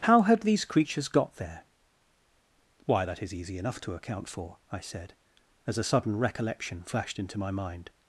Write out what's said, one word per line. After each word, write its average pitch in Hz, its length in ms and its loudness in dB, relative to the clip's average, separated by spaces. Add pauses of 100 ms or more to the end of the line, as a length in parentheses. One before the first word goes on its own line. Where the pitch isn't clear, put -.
How 226 220 8
had 220 180 6
these 214 240 2
creatures 151 420 2
got - 280 2
there? 82 300 -12 (1200)
"Why, 101 200 4
that 90 160 -8
is 92 120 -8
easy 90 260 -8
enough 117 220 -4
to 98 120 -8
account 87 340 -8
for," 87 300 -10 (140)
I 95 80 -8
said, - 340 -12 (540)
as 113 100 -2
a 113 60 0
sudden 110 340 2
recollection 113 680 -4
flashed - 360 -6
into 98 180 -6
my 98 140 -2
mind. 90 380 -6 (180)